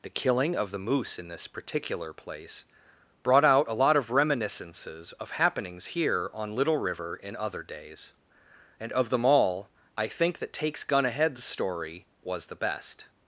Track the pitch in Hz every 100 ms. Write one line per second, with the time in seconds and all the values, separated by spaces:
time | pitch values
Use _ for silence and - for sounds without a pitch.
0 | 98 - 127 123 151 139 104 95 101 135
1 | - - 87 85 - - - 156 - 95
2 | 80 - - 76 80 - - _ - _
3 | _ _ - 135 147 135 147 110 139 151
4 | 110 131 151 135 104 - 87 80 - 80
5 | 85 - - - 170 - 95 90 - 170
6 | 151 92 90 110 107 110 139 151 95 87
7 | 85 87 98 101 107 90 80 76 76 78
8 | - _ _ _ _ - - _ 113 120
9 | 117 123 123 143 98 90 104 _ _ -
10 | 110 - 170 170 - - 156 147 - 139
11 | 131 123 160 127 - - 98 85 80 85
12 | _ _ 90 90 - 85 101 73 - -
13 | - _